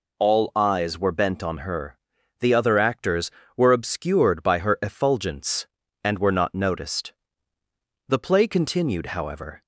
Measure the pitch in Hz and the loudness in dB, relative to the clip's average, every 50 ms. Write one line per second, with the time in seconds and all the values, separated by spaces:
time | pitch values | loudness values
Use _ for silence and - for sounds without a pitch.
0 | _ _ _ _ 104 104 107 110 110 - _ 107 104 101 98 90 87 85 82 85 | _ _ _ _ 2 2 4 2 2 0 _ 0 2 2 2 0 -2 -4 -4 -2
1 | 95 95 85 80 104 95 92 82 95 85 80 80 71 92 90 80 71 69 - _ | -2 -2 0 0 0 0 0 -4 -6 -8 -8 -6 -8 -8 -6 -8 -8 -10 -14 _
2 | _ _ _ _ _ _ _ _ - 123 120 117 113 120 107 104 104 113 113 _ | _ _ _ _ _ _ _ _ 0 2 2 2 4 4 4 4 2 2 0 _
3 | - 101 85 85 87 - _ - - _ _ - 127 123 127 120 117 - - - | -2 -2 -2 -2 -2 -6 _ -14 -20 _ _ 4 4 4 4 4 2 -2 -4 -2
4 | - 170 196 190 135 101 85 78 - 92 90 87 87 107 104 - - 101 - - | -2 0 2 4 4 2 2 0 0 0 0 0 2 0 0 0 -2 -8 -4 -2
5 | 139 139 139 110 95 90 73 69 - - - - - _ _ _ _ _ _ _ | 0 0 0 0 -2 -6 -8 -4 -4 -4 -4 -4 -6 _ _ _ _ _ _ _
6 | - 104 104 90 98 101 95 92 87 - - 95 98 95 87 - 80 - - - | -4 -4 -2 2 2 2 4 2 0 0 0 -2 0 0 0 -2 -6 -6 -6 -6
7 | - - _ _ _ _ _ _ _ _ _ _ _ _ _ _ _ _ _ _ | -6 -10 _ _ _ _ _ _ _ _ _ _ _ _ _ _ _ _ _ _
8 | _ - 131 127 - - 185 196 208 - - 180 160 - - 175 170 143 98 85 | _ -2 -2 -2 0 2 2 2 2 2 0 -2 -2 0 -2 -2 0 0 -2 -4
9 | 78 - - 90 78 73 71 71 71 71 - - _ | -4 -6 -8 -6 -6 -8 -8 -10 -12 -14 -14 -16 _